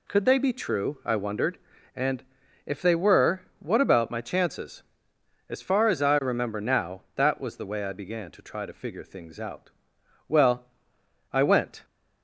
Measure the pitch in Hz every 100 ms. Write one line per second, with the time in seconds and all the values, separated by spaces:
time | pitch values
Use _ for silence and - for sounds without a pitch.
0 | - 208 202 262 262 - - 104 110 151
1 | - 110 101 107 156 - _ _ _ -
2 | 131 131 - _ _ _ - 139 180 170
3 | 196 165 131 185 _ _ 147 220 240 123
4 | 113 117 - 185 180 - 76 - _ _
5 | _ _ _ _ _ - - 196 220 156
6 | 143 147 135 120 120 104 110 127 87 95
7 | _ - 143 - 123 - 98 104 98 92
8 | 92 113 90 - - 107 95 - 120 90
9 | 80 92 82 98 107 76 _ _ _ _
10 | _ _ _ 151 131 123 _ _ _ _
11 | _ _ _ 131 147 180 92 - - _
12 | _ _